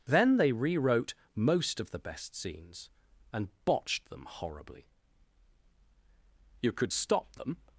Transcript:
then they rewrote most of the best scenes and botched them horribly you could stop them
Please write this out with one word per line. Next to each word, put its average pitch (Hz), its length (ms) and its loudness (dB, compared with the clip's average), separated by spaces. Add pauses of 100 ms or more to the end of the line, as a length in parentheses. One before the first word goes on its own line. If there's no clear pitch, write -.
then 233 320 6
they 151 140 6
rewrote 131 600 2 (220)
most 151 440 2
of 90 120 -8
the 85 80 -8
best - 360 -12
scenes 82 540 -12 (420)
and 107 180 -4 (160)
botched - 440 -2
them - 180 -14
horribly 73 600 -12 (1700)
you 117 100 2
could 104 220 -2
stop - 460 -2
them 160 200 -8 (220)